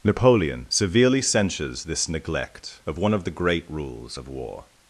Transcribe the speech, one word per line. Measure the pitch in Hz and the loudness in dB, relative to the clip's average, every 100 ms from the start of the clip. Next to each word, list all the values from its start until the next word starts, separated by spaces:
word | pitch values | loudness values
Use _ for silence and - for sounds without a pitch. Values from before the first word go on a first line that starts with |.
Napoleon | 104 98 127 120 78 62 62 | 2 6 6 6 2 -4 -4
severely | - 98 101 127 135 | 0 2 4 4 4
censures | - 113 95 - 71 62 | 2 2 2 -2 -6 -6
this | - 78 - | -8 -6 -4
neglect | 80 82 73 62 - - - - | -4 -4 -4 -6 -12 -18 -12 -8
of | 73 | -2
one | 104 | 0
of | 107 | 0
the | 87 | -2
great | 78 87 85 - | -2 0 0 -2
rules | 78 69 58 58 | -8 -8 -10 -14
of | - 64 | -14 -12
war. | 67 58 50 - _ | -10 -10 -12 -18 _